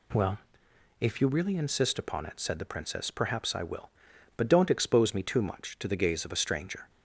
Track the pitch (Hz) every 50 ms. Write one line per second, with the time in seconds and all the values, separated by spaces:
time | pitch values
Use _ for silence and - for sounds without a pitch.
0 | _ _ - 110 98 95 98 - - _ _ _ _ _ _ _ _ _ _ _
1 | - 113 - - 135 135 135 160 175 202 196 170 151 139 - - 135 - - -
2 | - - - 78 78 - - - - - - 80 - - - 87 - - - 90
3 | - - - - 117 110 117 110 - - - 92 90 85 87 - - - _ _
4 | - - - - - _ _ - 113 113 170 175 185 175 - - - - - 117
5 | 113 104 - 101 92 - - 123 104 87 - - - - - _ - 95 101 87
6 | 98 85 82 80 - 80 - - - - - 76 80 - - - - _ _ _